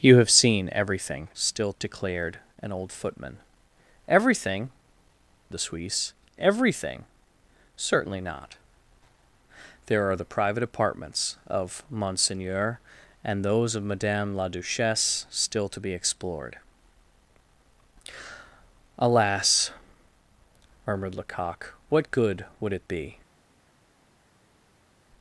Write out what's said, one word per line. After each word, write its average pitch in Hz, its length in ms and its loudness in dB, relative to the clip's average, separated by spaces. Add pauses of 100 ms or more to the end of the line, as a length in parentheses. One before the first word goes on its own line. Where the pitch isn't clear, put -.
"You 131 140 12
have 117 140 8
seen 104 400 4
everything, 92 640 -4
still," - 440 -2
declared 87 580 -4 (240)
an 107 80 -8
old 92 220 -8
footman. - 460 -8 (680)
"Everything!" 156 640 2 (800)
the 82 80 -10
Suisse, - 560 -6 (240)
"everything! 202 680 0 (720)
Certainly 95 440 -2
not. 78 380 -10 (1300)
There 104 200 2
are 95 80 2
the - 160 -10
private 104 300 0
apartments - 760 -4 (120)
of 95 420 -4
Monseigneur 95 920 -2 (440)
and 101 200 -2
those 110 300 2
of 104 100 -4
Madame 104 520 -2
la 92 120 -2
Duchesse 110 840 -2
still - 380 -2
to - 100 -10
be 101 120 -4
explored." 78 680 -6 (2500)
"Alas!" 110 720 2 (1120)
murmured 95 300 -4
Lecoq, - 580 -8 (160)
"What 151 220 2
good 101 340 0 (160)
would 101 140 -2
it - 120 -8
be?" 82 300 -8 (2000)